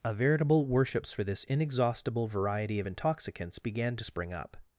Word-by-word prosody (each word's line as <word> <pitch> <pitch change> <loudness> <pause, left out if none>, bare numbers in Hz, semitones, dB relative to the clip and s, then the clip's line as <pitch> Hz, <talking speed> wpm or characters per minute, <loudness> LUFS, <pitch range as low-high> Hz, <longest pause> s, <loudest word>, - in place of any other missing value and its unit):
A 115 -3 -2
veritable 150 +5 +5
worships 130 -2 +1
for 105 - -3
this 100 0 0
inexhaustible 125 -4 0
variety 105 +1 -1
of 100 - -3
intoxicants 95 - -3
began 120 +1 -2
to 115 - -7
spring 90 -5 -4
up. 85 -4 -9
115 Hz, 165 wpm, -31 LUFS, 100-135 Hz, -, veritable